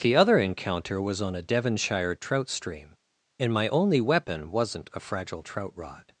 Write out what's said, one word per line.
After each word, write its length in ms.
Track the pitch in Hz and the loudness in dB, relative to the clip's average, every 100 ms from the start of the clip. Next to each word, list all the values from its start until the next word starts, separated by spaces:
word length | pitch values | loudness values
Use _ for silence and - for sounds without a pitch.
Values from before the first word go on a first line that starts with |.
The 140 | 120 | 6
other 240 | 135 196 202 | 6 6 6
encounter 600 | 95 92 104 87 - 98 | 4 0 -2 -2 -2 -4
was 220 | 98 98 | -2 -2
on 140 | 98 | -4
a 80 | 92 | -4
Devonshire 720 | 85 120 120 107 - 98 90 | -2 0 2 0 -2 -2 -2
trout 340 | 85 - 135 131 | -4 -2 -2 -2
stream, 460 | - - 76 76 - _ _ _ - | -8 -8 -10 -16 -20 _ _ _ -4
and 160 | 120 | 0
my 140 | 110 110 | 2 2
only 340 | 139 202 147 | 2 4 4
weapon 480 | 113 165 - 80 78 | 4 2 0 -8 -4
wasn't 400 | 107 117 82 - | -2 -2 -4 -10
a 40 | 92 | -12
fragile 440 | - 98 92 82 | -6 -6 -6 -10
trout 300 | - - 98 | -8 -8 -8
rod. 300 | - 78 - _ _ | -10 -14 -14 _ _